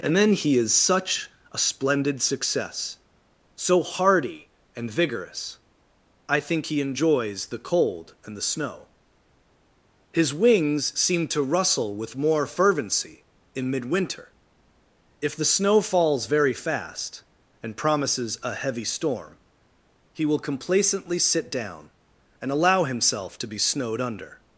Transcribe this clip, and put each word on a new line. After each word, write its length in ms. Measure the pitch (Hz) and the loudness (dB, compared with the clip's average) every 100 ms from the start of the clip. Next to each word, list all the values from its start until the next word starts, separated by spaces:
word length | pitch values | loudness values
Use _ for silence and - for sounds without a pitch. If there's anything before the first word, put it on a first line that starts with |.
And 160 | 143 175 | 2 4
then 160 | 214 | 4
he 240 | 196 151 127 | 4 4 2
is 160 | 113 | 4
such 560 | - - 185 - - - _ _ | 4 4 2 0 -6 -6 _ _
a 80 | - | -2
splendid 600 | - - 135 143 139 135 | -2 0 0 2 0 0
success, 760 | - 135 - 135 92 - - - _ _ _ _ _ | -2 -2 -2 -2 -4 -8 -10 -12 _ _ _ _ _
so 280 | - - 180 | -4 2 2
hardy 680 | 151 - 190 185 123 78 - _ _ | 2 2 4 4 0 -10 -20 _ _
and 140 | - 117 | -10 -6
vigorous. 720 | 110 170 110 82 - - - _ _ _ _ _ _ - | 0 0 -2 -8 -12 -12 -14 _ _ _ _ _ _ -2
I 120 | 147 | -2
think 280 | - 165 | 0 -4
he 160 | 143 151 | -2 -2
enjoys 680 | 139 127 160 139 110 98 - | -2 0 2 2 0 -6 -8
the 120 | 117 | -10
cold 560 | - 175 131 87 82 _ | -2 2 2 -2 -14 _
and 120 | - 104 | -14 -6
the 40 | |
snow. 460 | - - 139 82 - _ _ _ _ _ _ _ _ _ _ _ _ | -4 -4 -6 -8 -20 _ _ _ _ _ _ _ _ _ _ _ _
His 200 | 165 151 | 0 2
wings 640 | 147 240 214 151 147 - - | 4 6 6 4 0 -2 -2
seem 300 | - 175 156 | 0 0 0
to 140 | 151 | -2
rustle 540 | 135 175 185 - 110 104 | 0 2 2 0 -2 -4
with 200 | 113 131 | -8 -2
more 300 | 151 156 135 | 2 2 0
fervency 800 | - 196 165 104 - 82 78 _ _ _ | 2 2 2 -2 -4 -4 -14 _ _ _
in 160 | 131 127 | -6 -2
midwinter. 580 | 135 120 185 170 - - _ _ _ _ _ _ _ _ _ | -4 -2 -2 -2 -6 -14 _ _ _ _ _ _ _ _ _
If 140 | 147 | -6
the 100 | - | 0
snow 360 | 151 - 196 214 | 0 2 4 4
falls 460 | - 180 165 139 110 | 4 2 4 2 0
very 260 | 151 143 | 2 2
fast, 680 | 117 165 135 82 - - - _ _ _ _ | 0 -4 -4 -6 -10 -12 -12 _ _ _ _
and 140 | 113 | -10
promises 640 | 107 156 151 135 - 117 - | -2 0 2 0 -2 -4 -6
a 140 | 123 | -6
heavy 300 | 101 139 120 | -4 -4 -4
storm, 520 | 104 - 160 110 78 - _ _ _ _ _ _ _ | -6 -4 -4 -4 -10 -20 _ _ _ _ _ _ _
he 120 | - | -4
will 140 | 151 147 | 0 0
complacently 800 | - 135 - 190 196 196 170 175 | -2 -6 0 2 2 0 -4 -2
sit 320 | - 135 117 | 2 0 -2
down 380 | 131 104 80 76 _ _ _ _ _ | -6 -6 -12 -20 _ _ _ _ _
and 120 | 127 | -4
allow 320 | 143 175 190 | 2 4 4
himself 520 | 143 120 - 110 92 - | 2 0 0 0 -8 -10
to 120 | 110 | -8
be 100 | 104 | -2
snowed 400 | - 147 120 113 | -2 -2 -2 -2
under. 400 | 123 101 85 - _ | -4 -4 -12 -18 _